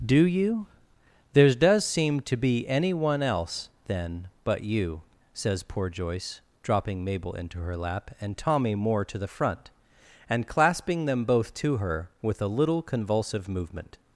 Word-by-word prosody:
"Do 135 +8 +7
you? 200 +5 +1 0.7
There 140 -1 +10
does 190 - +6
seem 150 -4 +1
to 130 - -1
be 120 -1 +1
any 145 +8 +2
one 155 -4 +1
else, 85 -12 -2 0.2
then, 85 -2 -5 0.2
but 110 -2 -1
you!" 100 -7 -2 0.3
says 95 -2 -2
poor 95 -3 -4
Joyce, 90 0 -6 0.2
dropping 95 -3 -1
Mabel 95 -2 -4
into 85 +1 -9
her 85 +1 -6
lap, 85 +4 -6
and 100 -1 -6
Tommy 135 -5 +1
more 105 0 0
to - - -8
the 100 - -5
front, - - -3 0.6
and 115 0 0
clasping 165 +1 +3
them 130 -4 +1
both 115 -1 +2
to 145 -2 0
her 85 -4 -4
with 110 -3 -2
a 105 - +1
little 155 +10 +2
convulsive 110 - -2
movement. 90 -4 -8
110 Hz, 160 wpm, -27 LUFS, 95-145 Hz, 0.7 s, There